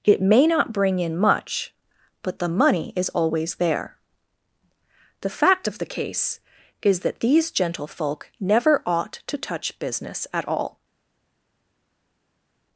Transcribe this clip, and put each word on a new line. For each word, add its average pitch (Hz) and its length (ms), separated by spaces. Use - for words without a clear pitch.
It - 180
may 214 260
not 320 260
bring 190 260
in 165 180
much, - 560
but 180 160
the 175 100
money 185 460
is 180 140
always 165 460
there. 165 420
The 196 80
fact 349 400
of 202 120
the 170 60
case - 540
is 190 200
that - 180
these 294 320
gentlefolk 160 880
never 226 460
ought 170 420
to 285 100
touch - 420
business - 540
at 170 140
all. - 320